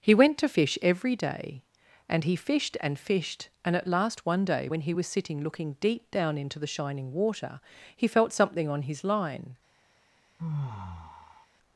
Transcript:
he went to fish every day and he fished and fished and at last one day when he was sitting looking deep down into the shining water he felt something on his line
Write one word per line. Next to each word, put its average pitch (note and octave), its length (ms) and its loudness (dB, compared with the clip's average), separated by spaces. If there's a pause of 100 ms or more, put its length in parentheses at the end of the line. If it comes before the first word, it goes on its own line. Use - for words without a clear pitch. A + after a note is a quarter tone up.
he G#3+ 120 10
went C#4+ 240 6
to D4 100 2
fish D#3 340 2
every F3+ 360 2
day - 480 -6 (440)
and E3 140 2
he E3+ 140 2
fished - 420 -2
and C#3+ 180 -2
fished - 520 -4 (160)
and F3 100 2
at F3+ 120 -2
last F#3 380 0
one F#3 200 2
day C3+ 240 0
when D#3+ 140 -2
he D3+ 120 -4
was F3 160 -2
sitting E3 340 -4
looking D3+ 380 -6
deep A3+ 320 0
down D#3 260 0
into C#3 220 -6
the D3 80 -4
shining C#3 460 -6
water G3+ 480 -2 (340)
he A#3 140 2
felt A3+ 240 4
something E3+ 340 2
on C#3+ 160 -2
his C#3+ 220 -6
line F3 500 -4 (2250)